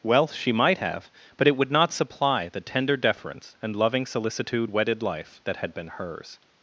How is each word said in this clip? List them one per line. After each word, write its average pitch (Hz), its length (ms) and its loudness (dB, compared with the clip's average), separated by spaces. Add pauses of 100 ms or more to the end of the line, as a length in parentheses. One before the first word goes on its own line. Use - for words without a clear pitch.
Wealth 127 300 4
she - 180 -2
might 131 280 2
have, 87 320 -6 (260)
but 135 100 6
it 147 80 6
would 135 160 0
not 160 220 2
supply 131 560 -2
the 95 120 -8
tender 131 360 -2
deference - 640 -2
and 110 140 -6
loving 113 300 2
solicitude 113 680 -4
wedded 110 340 0
life 85 400 -6
that 95 140 -4
had 85 160 -8
been 85 140 -10
hers. 82 520 -12 (240)